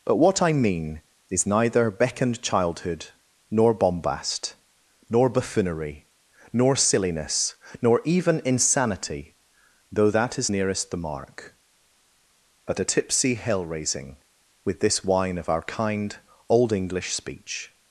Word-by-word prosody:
But -, -, +2 dB
what 195 Hz, +2 st, +5 dB
I 170 Hz, -3 st, +4 dB
mean 85 Hz, -, -1 dB, 0.3 s
is 90 Hz, 0 st, +2 dB
neither 115 Hz, +2 st, +3 dB
beckoned 125 Hz, +3 st, -1 dB
childhood, 85 Hz, -6 st, -2 dB, 0.4 s
nor 110 Hz, +1 st, +5 dB
bombast, 90 Hz, -5 st, -1 dB, 0.5 s
nor 125 Hz, +3 st, +4 dB
buffoonery, 85 Hz, -, -3 dB, 0.4 s
nor 130 Hz, +4 st, +3 dB
silliness, 85 Hz, -, +2 dB, 0.3 s
nor 120 Hz, -1 st, +4 dB
even 170 Hz, -1 st, +2 dB
insanity 125 Hz, -, +1 dB, 0.6 s
though 105 Hz, 0 st, +4 dB
that 110 Hz, +6 st, 0 dB
is 120 Hz, -5 st, +1 dB
nearest 95 Hz, -1 st, -1 dB
the 95 Hz, -, -5 dB
mark 80 Hz, -3 st, -11 dB, 1.1 s
but -, -, -3 dB
a -, -, 0 dB
tipsy 130 Hz, -2 st, +2 dB
Hell 95 Hz, -4 st, -3 dB
raising 75 Hz, -4 st, -5 dB, 0.5 s
with -, -, -4 dB
this -, -, +2 dB
wine 95 Hz, -1 st, 0 dB
of 85 Hz, -, -12 dB
our 80 Hz, 0 st, 0 dB
kind 105 Hz, -1 st, -4 dB, 0.3 s
old 115 Hz, -1 st, +4 dB
English 90 Hz, -2 st, -3 dB
speech. -, -, -7 dB
105 Hz, 125 wpm, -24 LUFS, 90-120 Hz, 1.1 s, what